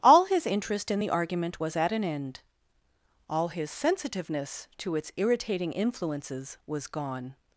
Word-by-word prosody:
All 310 +8 +13
his 375 -3 +2
interest 205 +1 0
in 205 -1 +2
the 210 - 0
argument 170 0 0
was 160 +1 -3
at 165 +4 +3
an 220 -1 +1
end; 140 -6 -4 0.9
all 160 +2 +1
his 160 -3 -5
sensitiveness 190 - -1
to 185 -5 -3
its 155 - -2
irritating 200 -5 +1
influences 150 - -3
was 150 -1 -4
gone. 130 -3 -6
170 Hz, 150 wpm, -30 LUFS, 150-210 Hz, 0.9 s, All